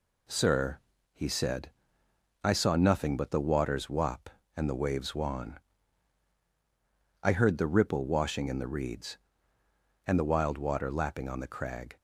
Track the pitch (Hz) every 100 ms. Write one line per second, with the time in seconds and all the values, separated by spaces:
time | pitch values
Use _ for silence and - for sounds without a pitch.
0 | _ _ _ - 101 67 67 69 _ _
1 | _ _ 73 - 67 65 - _ _ _
2 | _ _ _ _ 104 98 107 82 95 92
3 | 76 67 71 78 73 76 73 69 - 71
4 | 76 64 - _ _ - 76 65 71 67
5 | 65 78 76 65 58 - _ _ _ _
6 | _ _ _ _ _ _ _ _ _ _
7 | _ _ 98 92 113 78 78 92 104 73
8 | 67 78 76 - 69 65 64 73 62 58
9 | - - _ _ _ _ _ _ _ _
10 | - 92 76 80 78 71 71 69 67 73
11 | 76 73 65 65 65 - 65 60 60 -